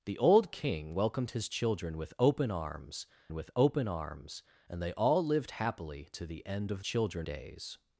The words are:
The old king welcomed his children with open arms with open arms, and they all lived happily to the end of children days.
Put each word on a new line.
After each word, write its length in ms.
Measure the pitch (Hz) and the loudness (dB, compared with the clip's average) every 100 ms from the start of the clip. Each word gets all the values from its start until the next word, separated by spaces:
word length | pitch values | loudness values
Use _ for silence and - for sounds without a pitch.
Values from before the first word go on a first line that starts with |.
The 120 | - 98 | -6 4
old 340 | 131 208 190 | 8 8 6
king 440 | - 143 80 78 | -4 -2 -2 -2
welcomed 360 | 85 110 131 123 | 0 0 0 -2
his 160 | 117 - | -4 -4
children 480 | - 117 101 82 | 0 0 0 -2
with 180 | 80 78 - | -4 -6 4
open 320 | 131 143 127 | 4 4 0
arms 560 | 90 78 73 71 - - _ - | 0 -4 -8 -10 -12 -14 _ -10
with 180 | 80 - | -8 -4
open 320 | - 143 147 113 | 4 4 4 -2
arms, 560 | 82 76 73 62 - _ _ _ | -2 -4 -8 -12 -16 _ _ _
and 120 | 87 | -4
they 120 | 85 | -4
all 300 | - 117 165 | 2 4 4
lived 280 | 160 151 123 | 4 0 0
happily 580 | - 117 - 80 73 87 | -4 -4 -2 -8 -8 -12
to 120 | - | -10
the 200 | 82 80 - | -8 -8 -4
end 240 | 101 101 | -4 -2
of 120 | 98 | -4
children 480 | - 120 107 90 | -2 0 0 -2
days. 560 | 78 73 65 - - - _ | -4 -6 -10 -12 -14 -16 _